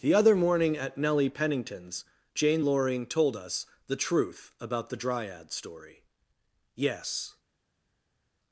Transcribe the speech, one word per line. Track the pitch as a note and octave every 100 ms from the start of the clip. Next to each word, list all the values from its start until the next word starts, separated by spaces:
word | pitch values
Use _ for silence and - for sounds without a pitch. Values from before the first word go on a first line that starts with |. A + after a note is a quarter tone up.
"The | C#3
other | G3 A3
morning | G3 F3 E3+ E3 D3+
at | C3+ -
Nellie | D3+ D3+ C3+
Pennington's, | - D#3 C#3 A2+ F#2+ F2+ - - _ _
Jane | - D3+ D#3+
Loring | C#3+ C#3 C3 B2+ A#2+
told | D#3+ D3+ A2
us | F2+ - - _ -
the | C3+
truth | - E3+ G#2 - - _
about | A2+ A#2+ A2+
the | A2+
Dryad | B2 B2 G#2+ F2 E2
story." | - F#2+ E2 D#2 D2+ _ _ _ _ _ _ _ -
"Yes." | C#3 G2+ - - - _ _ _ _ _ _ _ _ _ _ _ _